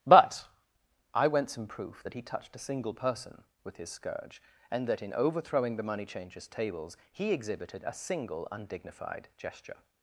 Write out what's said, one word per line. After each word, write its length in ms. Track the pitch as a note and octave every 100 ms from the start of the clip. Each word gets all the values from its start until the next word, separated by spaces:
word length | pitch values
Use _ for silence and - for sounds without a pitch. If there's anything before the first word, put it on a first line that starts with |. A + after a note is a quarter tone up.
But 420 | - F3+ - - - _ _ _ _ _ _
I 140 | - D3
went 240 | D3 B2+
some 160 | - G#2+
proof 360 | - F#2 -
that 100 | -
he 80 | B2
touched 340 | A#2+ - -
a 100 | -
single 280 | - C3+ A2+
person 500 | A2+ C3 A#2 - - - _
with 120 | F#2+ -
his 120 | E2+
scourge, 520 | - - - - - - _ -
and 160 | A#2+ A#2+
that 160 | G#2+
in 100 | G2+
overthrowing 640 | C2+ C#3+ E3 - C#3+ A#2+
the 80 | A2+
money 220 | G#2+ G#2
changers' 420 | G2+ G#2 F2+ F2 -
tables 500 | - A2 E2+ E2 - _
he 220 | - G#3+
exhibited 500 | D#3+ G#2+ F2+ F2 -
a 80 | -
single 540 | - - F3+ A#2 D#2+ -
undignified 760 | G#2 G#2 F#2+ - - E2+ E2 - _
gesture. 420 | E2+ - - - _ _